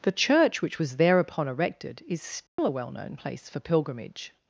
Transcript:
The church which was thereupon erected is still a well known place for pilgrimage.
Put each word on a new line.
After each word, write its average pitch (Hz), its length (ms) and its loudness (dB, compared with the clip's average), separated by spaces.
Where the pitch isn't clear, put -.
The 196 80 2
church 294 520 4
which - 160 -6
was 135 180 -2
thereupon 170 500 4
erected 131 640 -4
is 175 140 -4
still - 440 -6
a 233 60 4
well 127 220 -4
known - 240 -10
place 127 340 -8
for - 120 -8
pilgrimage. 147 720 -2